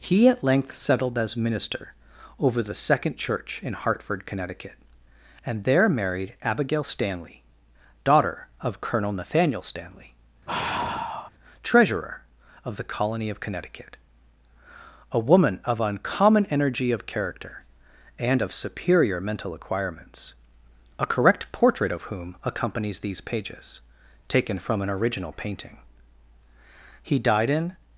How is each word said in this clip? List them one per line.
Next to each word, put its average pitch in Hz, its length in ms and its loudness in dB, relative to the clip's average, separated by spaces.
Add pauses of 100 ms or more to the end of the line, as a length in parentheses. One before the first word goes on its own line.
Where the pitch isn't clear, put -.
He 214 240 6
at 247 160 4
length 135 320 2
settled 127 440 0
as 113 180 -2
minister 113 560 -2 (460)
over 120 240 2
the 104 100 -6
Second 143 440 0
Church - 440 -6
in 131 120 -6
Hartford, 104 520 -4
Connecticut, 95 500 -8 (720)
and 110 180 -4
there 156 240 4
married 95 540 -2
Abigail 135 420 -2
Stanley, 92 600 -4 (580)
daughter 135 460 4 (140)
of 117 180 -4
Colonel 104 320 -2
Nathaniel 110 500 0
Stanley, - 540 -12 (1500)
treasurer 135 580 2 (420)
of 110 140 -6
the 113 80 -6
colony 110 420 -2
of 104 120 -6
Connecticut, - 580 -10 (1120)
a 127 60 0
woman 120 460 6
of 117 160 0
uncommon 196 680 4
energy 131 460 0
of 107 160 -2
character - 580 -6 (540)
and 123 200 2
of 98 140 -2
superior 110 680 2
mental 98 360 -6
acquirements, - 800 -6 (640)
(a 139 80 0
correct - 440 2
portrait 233 400 2
of 85 120 -6
whom 90 400 -10
accompanies 110 560 -4
these 98 200 -4
pages, - 600 -8 (480)
taken 110 320 0
from 107 200 -2
an 98 100 -2
original 98 420 -2
painting.) - 480 -10 (1200)
He 143 160 0
died 113 320 4
in 165 260 -2 (220)